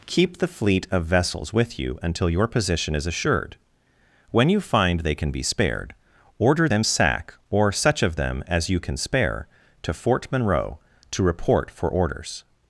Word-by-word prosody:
"Keep 180 +1 +1
the 185 - 0
fleet 105 - 0
of 90 -3 0
vessels 90 +3 0
with 115 +1 +1
you 65 -1 -5
until 85 +1 -1
your 100 +7 +2
position 90 -10 -1
is 75 - -3
assured. 85 - -1 0.7
When 120 - +4
you 210 +2 +4
find 90 - +2
they 80 -2 -1
can 75 -2 -4
be 65 -1 -6
spared, - - -1 0.4
order 155 +8 +4
them 110 -7 +2
sack, - - +2 0.2
or 100 0 +3
such 150 +10 +2
of 90 -8 +1
them 65 -1 -3
as 85 -2 0
you 90 -2 0
can 80 -6 -6
spare, - - -1 0.3
to - - -4
Fort - - -1
Monroe, 120 -8 0 0.3
to - - -1
report - - +1
for - - -4
orders. 90 -6 -3
95 Hz, 175 wpm, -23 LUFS, 85-115 Hz, 0.7 s, When